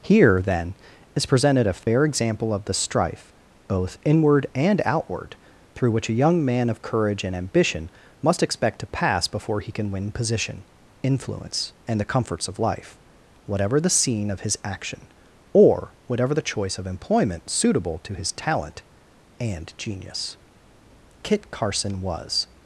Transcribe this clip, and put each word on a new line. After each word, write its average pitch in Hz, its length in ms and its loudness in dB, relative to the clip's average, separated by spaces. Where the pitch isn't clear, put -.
Here, 135 400 6
then, 90 340 -2
is - 120 -2
presented 131 400 4
a 92 60 2
fair 117 320 2
example 113 480 -2
of 101 120 -4
the - 80 -4
strife, - 580 -2
both 92 360 -2
inward 147 520 4
and 180 280 2
outward, - 520 -4
through 123 160 2
which 110 180 -2
a 113 100 0
young 160 240 4
man 123 260 0
of 110 120 -4
courage 107 420 0
and 92 120 -4
ambition 90 540 0
must 156 200 0
expect - 380 -2
to - 80 -10
pass 110 400 -2
before 104 320 -4
he 107 120 -8
can 107 200 -6
win 98 200 -4
position, 107 540 -6
influence, 107 720 -2
and 110 120 0
the 104 60 0
comforts - 420 -2
of 92 120 -10
life, 104 380 -2
whatever 101 340 2
the 175 100 2
scene 104 420 0
of 95 100 -6
his 104 220 -2
action, - 480 -10
or 180 400 6
whatever 123 260 0
the 151 80 0
choice - 380 -4
of 95 80 -8
employment 95 600 -2
suitable 92 500 0
to - 160 -10
his 87 160 -6
talent 101 500 -4
and 98 380 -6
genius. - 600 -10
Kit - 300 -2
Carson 98 500 -4
was - 460 -4